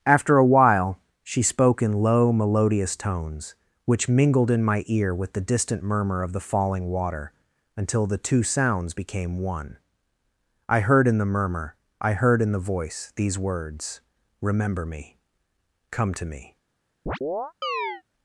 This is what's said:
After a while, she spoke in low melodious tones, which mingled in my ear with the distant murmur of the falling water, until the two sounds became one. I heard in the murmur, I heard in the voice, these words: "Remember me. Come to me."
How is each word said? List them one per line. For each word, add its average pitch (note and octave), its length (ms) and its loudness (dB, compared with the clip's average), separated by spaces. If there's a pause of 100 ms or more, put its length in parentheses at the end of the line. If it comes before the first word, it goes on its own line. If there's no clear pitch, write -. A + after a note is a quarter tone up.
After C#3+ 320 6
a C3+ 80 8
while, A2+ 540 4 (240)
she - 200 -2
spoke B2+ 380 2
in G#2+ 200 0
low A#2 320 4
melodious G#2+ 640 2
tones, D#2+ 580 -6 (320)
which A#2+ 240 0
mingled C3 400 4
in A#2 140 2
my G#2 240 0
ear G#2 260 0
with F#2 200 -6
the G2+ 80 -4
distant G#2 420 -2
murmur G2 400 -2
of F2+ 100 -6
the F#2+ 60 -6
falling G2 480 -2
water, F2 460 -6 (440)
until G#2+ 300 -2
the G2 100 -4
two B2 240 -2
sounds G#2+ 540 -2
became F2+ 460 -6
one. F2 380 -8 (920)
I A#2 100 2
heard B2+ 280 4
in A2+ 100 4
the G#2+ 80 2
murmur, F#2+ 500 -2 (240)
I G#2+ 140 0
heard A#2+ 280 4
in G#2+ 120 2
the F#2+ 100 -2
voice, F2+ 540 -6
these G2+ 200 0
words: E2+ 640 -6 (400)
"Remember G2+ 460 -2
me. D#2 320 -12 (760)
Come G2+ 220 -2
to F2 120 -8
me." D2 300 -14 (1700)